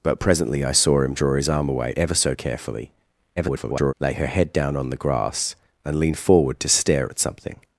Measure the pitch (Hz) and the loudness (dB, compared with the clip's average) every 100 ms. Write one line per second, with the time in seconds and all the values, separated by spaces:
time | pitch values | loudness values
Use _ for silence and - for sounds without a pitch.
0 | 76 64 104 85 65 71 67 69 - 71 | -2 0 2 2 2 0 2 2 4 4
1 | 67 67 71 69 69 76 71 65 60 - | 2 0 0 2 0 0 0 -2 -2 -2
2 | 82 82 - 64 65 60 - 55 - _ | 0 0 0 -2 -6 -6 -8 -10 -12 _
3 | _ _ _ - 80 67 55 65 69 - | _ _ _ -4 -4 -4 -4 0 0 0
4 | 71 64 71 80 80 78 69 69 65 65 | -4 -2 -2 0 0 0 -2 -2 -4 -4
5 | 73 64 50 - - - _ _ 73 76 | -2 -2 -2 -4 -8 -10 _ _ -6 0
6 | 80 78 - 90 67 64 69 - - 71 | 0 0 6 6 6 -2 0 0 2 0
7 | 64 - - - - - _ | 0 -4 -4 -6 -14 -16 _